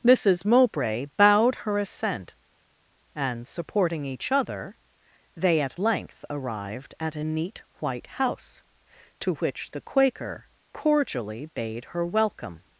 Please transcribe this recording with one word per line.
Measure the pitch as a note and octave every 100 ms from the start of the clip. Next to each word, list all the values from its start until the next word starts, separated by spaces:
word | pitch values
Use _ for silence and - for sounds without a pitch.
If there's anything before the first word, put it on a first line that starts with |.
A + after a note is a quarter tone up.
Missus | A#3+ B3+ G#3 F3+
Mowbray | G#3 B3 B3+ D3+ A#2 A2 C#3+
bowed | - G#3 G#3 A#3 A#3+
her | G#3+ G3+
assent; | G3+ - G#3+ B2 - _ _ _ _ _ _ _ _
and, | D#3 C3+ A#2+ A#2+
supporting | - E3 G#3 F3 D#3+
each | C#3 C3 -
other, | C#4 F#3 G2+ B2+ - _ _ _ _ _
they | - F3+ D#3+
at | C3+ -
length | G#3+ E3+ F#2 - -
arrived | D3 C3 G#2+ G2+ A2+ C#3 -
at | D#3+
a | D3+
neat | D#3 D#3 E3+ - - _
white | D3 B2 - -
house, | C4 - - - _ _ _ - - _
to | -
which | D#3+ D#3+ - -
the | C#3+
quaker | - - C4+ - A2+ E2+ - _ _
cordially | - D4+ D4+ C#4 C3+ G#2 A2 D#3
bade | - A2+ A2+ -
her | F3 E3+
welcome. | G#3 A3 - G#2+ E2+ _